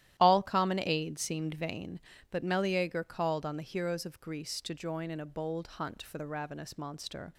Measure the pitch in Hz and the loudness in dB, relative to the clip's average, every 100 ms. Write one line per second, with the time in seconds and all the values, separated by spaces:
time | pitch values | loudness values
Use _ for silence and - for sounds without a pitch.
0 | _ - 180 190 - 190 185 190 - 156 | _ 8 10 10 6 4 4 2 2 0
1 | 160 151 - 160 156 156 165 - - 180 | 0 -4 -4 -2 -2 -4 -4 -6 -8 -12
2 | - - - 175 185 185 196 185 180 170 | -14 -20 -6 -4 0 2 4 2 2 -2
3 | 165 - 165 156 151 151 156 185 175 170 | -4 0 2 2 -2 -6 -4 -2 0 -2
4 | 165 - 160 156 160 - - 160 170 160 | -6 -10 -10 -8 -6 -8 -8 -6 -4 -4
5 | 165 160 151 147 160 165 170 - 151 - | -4 -6 -6 -6 -4 -4 -6 -6 -6 -6
6 | - 151 147 151 147 147 147 - 143 151 | -12 -8 -6 -6 -6 -8 -10 -8 -8 -8
7 | - - 160 | -10 -8 -10